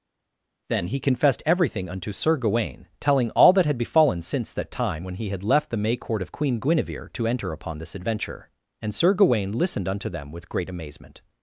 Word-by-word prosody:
Then 85 Hz, -, -1 dB
he 135 Hz, +9 st, -3 dB
confessed 135 Hz, 0 st, +2 dB
everything 150 Hz, -, +1 dB
unto 95 Hz, +3 st, -6 dB
Sir 160 Hz, +10 st, +3 dB
Gawaine, 115 Hz, -2 st, -2 dB
telling 135 Hz, -5 st, +2 dB
all -, -, +8 dB
that 185 Hz, -4 st, +3 dB
had 145 Hz, -3 st, +1 dB
befallen 130 Hz, -, +3 dB
since 85 Hz, -, +2 dB
that -, -, -5 dB
time 80 Hz, +3 st, -3 dB
when 90 Hz, -1 st, -7 dB
he 105 Hz, -1 st, -5 dB
had 100 Hz, -1 st, -5 dB
left 150 Hz, +8 st, +2 dB
the 115 Hz, -, -3 dB
May 110 Hz, +3 st, 0 dB
Court 110 Hz, -5 st, -4 dB
of 90 Hz, -, -7 dB
Queen 135 Hz, -6 st, -1 dB
Guinevere 155 Hz, +6 st, -1 dB
to 115 Hz, -3 st, -2 dB
enter 120 Hz, -7 st, -2 dB
upon 80 Hz, 0 st, -8 dB
this 80 Hz, +3 st, -4 dB
adventure, 105 Hz, +4 st, -5 dB, 0.3 s
and 105 Hz, -1 st, -2 dB
Sir 180 Hz, +4 st, +5 dB
Gawaine 115 Hz, -, +3 dB
listened 115 Hz, -, +1 dB
unto 100 Hz, +1 st, -3 dB
them 75 Hz, -4 st, -8 dB
with 85 Hz, 0 st, -11 dB
great 90 Hz, 0 st, -3 dB
amazement. 80 Hz, -5 st, -10 dB
110 Hz, 205 wpm, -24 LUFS, 90-140 Hz, 0.3 s, all